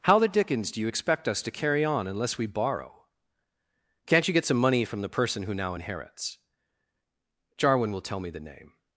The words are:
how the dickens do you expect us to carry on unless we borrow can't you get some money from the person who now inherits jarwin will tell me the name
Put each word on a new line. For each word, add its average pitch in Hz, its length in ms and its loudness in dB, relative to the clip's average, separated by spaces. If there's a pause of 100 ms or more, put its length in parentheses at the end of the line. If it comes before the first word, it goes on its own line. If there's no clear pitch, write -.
how 202 180 6
the 220 80 4
dickens 170 440 0
do 110 100 -6
you 110 60 0
expect - 420 0
us 110 140 -2
to 113 100 -6
carry 147 320 0
on 135 240 0
unless 104 300 -4
we 117 80 -2
borrow 107 600 -4 (1000)
can't 165 220 4
you 185 60 0
get 165 120 4
some 131 120 2
money 123 280 4
from 101 160 -6
the 101 80 -6
person 113 340 -2
who 104 100 -4
now 92 200 -4
inherits 87 640 -10 (1200)
jarwin 127 340 2
will 95 100 -4
tell 98 180 -6
me 90 100 -6
the 80 100 -10
name 71 380 -16 (180)